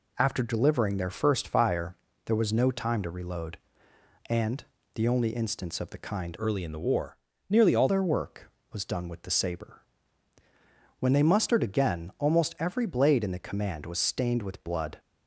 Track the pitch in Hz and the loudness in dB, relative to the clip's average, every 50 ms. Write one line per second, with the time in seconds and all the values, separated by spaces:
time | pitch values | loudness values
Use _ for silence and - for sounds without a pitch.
0 | _ _ _ - 135 135 - - 127 110 117 110 120 147 147 131 110 101 98 95 | _ _ _ 0 0 0 2 0 -2 0 0 2 2 4 4 4 0 0 0 -2
1 | 92 92 - - - 147 143 - - - - 120 117 110 87 85 85 90 92 _ | -2 -4 -4 0 2 2 2 2 -2 0 2 2 2 4 2 0 -2 -4 -8 _
2 | _ _ _ _ _ - 113 110 113 104 110 113 123 131 127 - - 117 117 110 | _ _ _ _ _ -2 0 0 2 0 2 2 2 2 0 0 -2 -2 -2 0
3 | 92 85 87 90 90 90 87 87 82 82 82 - _ _ _ _ _ _ _ _ | -2 -4 -4 -6 -6 -4 -4 -4 -6 -6 -8 -12 _ _ _ _ _ _ _ _
4 | _ _ _ _ _ - 120 117 110 107 120 139 - _ _ _ _ _ _ - | _ _ _ _ _ -2 0 0 0 0 -2 -4 -8 _ _ _ _ _ _ 0
5 | 110 120 120 127 120 113 - 120 117 107 - - 92 85 - - - - - 92 | 0 2 2 2 0 0 0 -2 -2 -4 -4 -6 -6 -8 -4 -6 -6 -8 -8 -12
6 | - - 110 95 87 85 85 - 110 110 107 98 87 80 78 78 85 120 131 95 | -8 -6 -4 -4 -4 -6 -6 -4 -4 -2 -2 -2 -4 -4 -6 -4 -2 0 0 0
7 | 73 69 - _ _ _ _ _ _ _ 196 226 226 180 123 110 127 - 196 196 | -2 -4 -12 _ _ _ _ _ _ _ 4 6 6 6 6 4 4 2 2 0
8 | 190 180 143 92 73 - _ - - - _ _ _ _ - 104 - - 104 90 | 2 2 0 0 -2 -4 _ -20 -20 -20 _ _ _ _ -10 -10 -6 -4 -4 -4
9 | 87 87 85 - - - - - - 92 87 85 - - - - _ _ _ _ | -4 -6 -10 -10 -6 -4 -2 -2 -2 -2 -4 -6 -10 -18 -18 -20 _ _ _ _
10 | _ _ _ _ _ _ _ - _ _ _ _ _ _ _ _ _ _ _ _ | _ _ _ _ _ _ _ -20 _ _ _ _ _ _ _ _ _ _ _ _
11 | - 127 135 143 147 160 180 220 - - 240 208 135 101 98 131 135 120 87 85 | 2 2 4 4 6 4 4 2 2 2 2 2 2 0 0 0 2 2 0 -2
12 | 82 92 - _ 147 151 165 170 156 - - - 160 180 - 247 240 190 143 123 | -6 -10 -8 _ 0 2 2 2 2 0 -4 -4 -6 -4 -2 -2 -4 -2 0 2
13 | 135 156 147 120 104 95 90 87 - - - 101 104 98 85 76 76 82 85 - | 4 4 4 4 2 0 -4 -4 -6 -6 -4 -2 -2 -2 -4 -6 -8 -8 -6 -4
14 | - - - - 127 120 120 120 104 98 90 - _ 85 85 82 80 76 69 - | -4 -4 -2 -2 0 0 0 0 -2 -4 -8 -8 _ -4 -2 -2 -2 -4 -8 -14
15 | _ _ _ _ _ | _ _ _ _ _